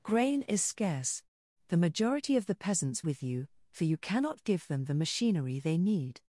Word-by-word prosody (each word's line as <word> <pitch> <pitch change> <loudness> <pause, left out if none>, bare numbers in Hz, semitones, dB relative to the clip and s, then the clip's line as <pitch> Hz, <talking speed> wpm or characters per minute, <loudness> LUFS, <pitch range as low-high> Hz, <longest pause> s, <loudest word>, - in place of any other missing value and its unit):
Grain 255 +6 +3
is 205 -3 +3
scarce. 160 - 0 0.5
The 175 - 0
majority 230 - +3
of 220 - -1
the 200 - -1
peasants 165 - -1
with 150 -5 -3
you, 125 +1 -4 0.2
for 175 - -4
you 160 -1 +2
cannot 260 - -2
give 195 -7 0
them 135 -4 -3
the 145 - -3
machinery 155 - +1
they 160 +3 0
need. 175 - 0
170 Hz, 180 wpm, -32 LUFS, 145-220 Hz, 0.5 s, Grain